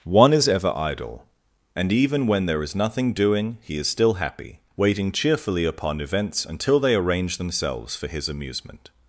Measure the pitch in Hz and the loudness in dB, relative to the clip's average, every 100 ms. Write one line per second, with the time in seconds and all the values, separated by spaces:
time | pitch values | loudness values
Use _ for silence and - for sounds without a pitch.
0 | 85 98 131 151 139 95 92 - 78 69 | 4 8 8 6 4 2 0 0 -4 -4
1 | 60 58 - _ _ _ _ - 92 110 | -8 -12 -20 _ _ _ _ -4 0 2
2 | 139 143 120 101 90 78 76 95 110 120 | 2 0 0 0 0 -2 -2 -2 -2 0
3 | 127 101 104 104 107 113 - 76 73 - | -2 2 2 2 -2 -8 -8 -6 -4 2
4 | 113 92 73 - 60 - _ - 101 101 | 2 2 -4 -6 -16 -18 _ 0 2 2
5 | 98 90 147 151 - 87 82 - 78 76 | -2 -2 0 0 0 0 0 -2 -4 -4
6 | 73 95 104 - - 80 - 143 135 107 | -2 -2 -2 -6 -8 -6 0 2 4 2
7 | 90 90 90 - 90 - 76 62 57 - | 2 0 -2 -4 -6 -4 -4 -6 -10 -10
8 | 71 78 71 71 69 62 - - - _ | -8 -8 -8 -8 -8 -10 -14 -20 -20 _